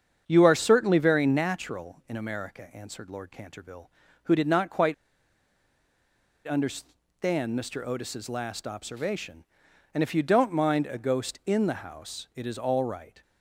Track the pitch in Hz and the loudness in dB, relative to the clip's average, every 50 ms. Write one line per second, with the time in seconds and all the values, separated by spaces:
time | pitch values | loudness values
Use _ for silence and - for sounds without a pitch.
0 | _ _ _ _ _ - 160 170 175 170 156 - - - 220 247 226 202 180 165 | _ _ _ _ _ 6 8 8 10 8 8 6 6 6 6 6 6 4 2 4
1 | 143 165 156 151 143 139 135 147 160 180 180 - - - 120 92 85 87 95 - | 6 4 4 4 4 2 2 2 0 -2 -6 -8 -10 -12 -12 -12 -12 -14 -18 -20
2 | _ - 117 113 107 110 107 104 95 95 _ - 101 90 - 104 104 104 - - | _ -10 -10 -8 -8 -8 -8 -8 -10 -10 _ -18 -20 -18 -16 -18 -16 -16 -16 -16
3 | 101 92 95 98 95 92 - - 104 90 - 104 90 90 90 87 90 _ _ _ | -14 -12 -12 -12 -12 -14 -16 -18 -18 -16 -18 -18 -18 -16 -18 -18 -18 _ _ _
4 | _ _ _ _ _ - 170 156 151 147 165 175 196 175 - - 170 156 156 _ | _ _ _ _ _ 2 2 4 4 4 2 2 2 -2 0 0 0 0 0 _
5 | _ _ _ _ _ _ _ _ _ _ _ _ _ _ _ _ _ _ _ _ | _ _ _ _ _ _ _ _ _ _ _ _ _ _ _ _ _ _ _ _
6 | _ _ _ _ _ _ _ _ _ 147 143 143 139 135 - - - _ _ _ | _ _ _ _ _ _ _ _ _ -2 0 0 0 -2 -4 -8 -16 _ _ _
7 | _ _ _ _ - 180 175 156 123 113 113 123 120 - - 131 117 123 127 123 | _ _ _ _ -4 -2 -2 -2 -2 -2 -4 -6 -6 -6 -10 -8 -6 -6 -6 -6
8 | 120 - - 120 101 - 120 123 117 113 107 - - 120 107 107 - - 123 117 | -8 -10 -10 -10 -10 -8 -8 -8 -8 -8 -10 -10 -10 -10 -12 -10 -12 -14 -10 -6
9 | 143 196 214 - - - 82 82 - _ _ _ _ _ _ _ _ _ _ 147 | -4 -4 -4 -6 -8 -14 -16 -20 -20 _ _ _ _ _ _ _ _ _ _ -2
10 | 156 - - 165 147 139 196 233 262 214 175 156 156 156 151 151 147 143 127 120 | -2 0 0 -2 2 4 4 4 4 2 0 0 0 2 2 0 -2 -4 -6 -6
11 | 113 131 131 131 123 - - - _ - 202 214 214 185 120 98 - 87 - 76 | -2 0 0 0 -2 -6 -12 -8 _ -2 0 2 2 0 -2 -6 -10 -14 -16 -16
12 | - - - - - _ _ 131 117 120 113 110 117 127 131 131 131 120 98 87 | -16 -14 -14 -14 -16 _ _ -10 -10 -8 -8 -4 -2 0 0 0 0 -2 -6 -8
13 | 82 - _ - _ _ _ _ | -12 -20 _ -20 _ _ _ _